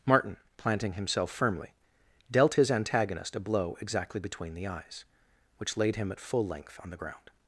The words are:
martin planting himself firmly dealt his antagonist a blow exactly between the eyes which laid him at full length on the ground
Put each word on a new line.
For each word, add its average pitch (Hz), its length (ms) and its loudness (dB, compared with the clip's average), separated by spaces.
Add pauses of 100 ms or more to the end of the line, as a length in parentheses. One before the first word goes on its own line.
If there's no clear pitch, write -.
martin 131 320 4 (200)
planting 104 360 0
himself 92 380 -2
firmly 101 380 -2 (640)
dealt 131 240 6
his 131 180 6
antagonist 107 680 0
a 110 40 -4
blow 98 400 -2
exactly 104 400 -4
between 85 340 -8
the 90 120 -6
eyes 85 380 -10 (540)
which - 180 -6
laid 107 200 2
him 98 160 -2
at - 80 -10
full 117 260 0
length 76 360 -10
on 90 80 -12
the 87 60 -10
ground - 360 -12 (180)